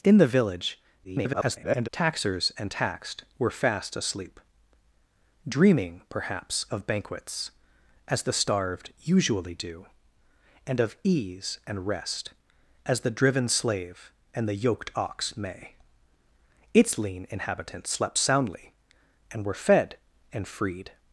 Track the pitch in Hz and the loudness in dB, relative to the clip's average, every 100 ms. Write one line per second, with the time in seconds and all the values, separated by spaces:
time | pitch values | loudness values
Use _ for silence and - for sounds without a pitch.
0 | 196 208 139 127 107 90 - - _ _ | 10 10 10 6 2 -4 -8 -10 _ _
1 | 95 92 110 139 127 - - 127 113 - | -8 -4 -2 0 -2 -2 -2 -2 -2 0
2 | 165 - 104 92 - - 104 - 110 82 | -2 0 -2 -2 -4 -4 -8 -2 -4 -4
3 | - - - _ 117 - 127 101 - - | -12 -14 -16 _ -2 2 0 0 -6 -6
4 | - 101 - - _ _ _ _ _ _ | -6 -6 -10 -16 _ _ _ _ _ _
5 | _ _ _ _ 143 123 202 151 90 87 | _ _ _ _ -6 6 6 6 0 -10
6 | _ 107 - 92 - - - 107 98 104 | _ -8 -6 -8 -6 -8 -4 -6 -4 -4
7 | - - - - - _ _ _ _ _ | -4 -12 -10 -10 -10 _ _ _ _ _
8 | - 135 - - - 101 92 90 - - | -4 -2 -2 -2 0 0 -2 -6 -12 -10
9 | - 185 - 101 87 85 87 82 98 _ | 2 4 4 -2 -4 -10 -10 -12 -18 _
10 | _ _ _ _ _ _ - 123 110 - | _ _ _ _ _ _ -4 0 0 0
11 | - 170 95 92 - - - 101 92 92 | 0 2 0 -8 -10 -10 -8 -6 -4 -4
12 | - - - _ _ _ _ _ - 123 | -6 -10 -10 _ _ _ _ _ -2 0
13 | 127 113 135 135 120 - 123 101 87 90 | 0 2 2 4 0 0 0 -2 -6 -14
14 | - _ _ 123 110 101 120 101 - - | -20 _ _ -4 -4 0 0 0 -4 -4
15 | 95 - - - 98 - - _ _ _ | -6 -6 -8 -6 -10 -10 -20 _ _ _
16 | _ _ _ _ _ _ _ 214 226 - | _ _ _ _ _ _ _ 4 6 0
17 | 104 92 92 98 - 92 - 90 - - | -4 -6 -8 -8 -6 -6 -8 -12 -8 -4
18 | 107 - - 139 120 - - _ _ _ | -2 0 2 2 2 -4 -20 _ _ _
19 | _ _ _ 113 101 95 - 190 98 - | _ _ _ -6 -6 -2 4 4 4 -10
20 | _ _ _ 110 95 - 101 90 95 - | _ _ _ -8 -8 -4 -4 -4 -14 -20
21 | _ | _